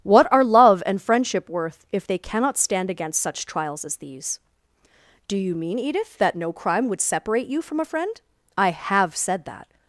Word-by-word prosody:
What 225 +10 +8
are 265 0 +7
love 225 -5 +8
and 195 -1 -2
friendship 230 -4 0
worth 165 -2 -6
if 195 -3 -3
they 190 - -1
cannot 240 +9 -2
stand 190 -2 +2
against 165 -4 -2
such 155 - -4
trials 150 -2 -6
as 150 0 -5
these?" 135 -1 -7 0.9
"Do 200 - -3
you 185 -3 -3
mean, 165 +8 -4
Edith, 405 - -4
that - - +1
no 170 0 -5
crime 200 +9 -1
would 190 -5 -2
separate 225 +9 0
you 300 +5 -3
from 315 -1 -6
a 320 - -1
friend?" 345 +9 -5 0.4
"I 190 -2 +4
have 190 0 0
said 185 -4 -2
that. - - -15
195 Hz, 195 wpm, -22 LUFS, 170-250 Hz, 0.9 s, What